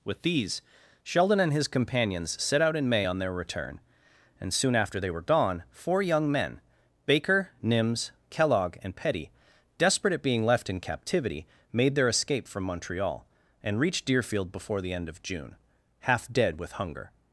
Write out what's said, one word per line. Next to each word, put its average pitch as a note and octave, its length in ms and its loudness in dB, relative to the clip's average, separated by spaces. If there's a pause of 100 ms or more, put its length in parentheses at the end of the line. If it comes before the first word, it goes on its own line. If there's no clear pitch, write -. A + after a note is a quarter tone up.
With G2 200 -6
these, D#3 380 -2 (420)
Sheldon F#3+ 360 4
and E3 140 4
his D3 140 2
companions A2 760 0
set C#3+ 200 2
out D#3+ 140 2
in C#3+ 140 0
May G#2 180 4
on F#2 140 0
their F#2 140 -2
return; E2 480 -8 (580)
and F#2+ 140 -6
soon B2+ 240 2
after G2+ 240 0
they F#2 100 -2
were E2 100 -6
gone, G2 500 0
four F#3 300 -2
young D#3 300 0
men, G2 300 -4 (440)
Baker, F3+ 460 2 (120)
Nims, A2+ 480 0 (180)
Kellogg, G#2+ 520 2
and F#2+ 140 -8
Petty, A2 360 -4 (460)
desperate F#3+ 360 2
at D3 100 -4
being A#2 220 2
left A#2 240 2
in F#2 100 -4
captivity, E2+ 680 -4 (260)
made C#3 240 2
their C3 120 4
escape - 380 -2
from G2 160 -6
Montreal, F2 640 -4 (340)
and G#2+ 200 -2
reached F3+ 240 0
Deerfield G#2+ 480 0
before G2 280 -4
the F#2 120 -4
end F2 160 -4
of D#2+ 120 -14
June, D2 360 -10 (440)
half A#2+ 300 0
dead F#2+ 300 2
with E2+ 120 -8
hunger. C#2 380 -8 (220)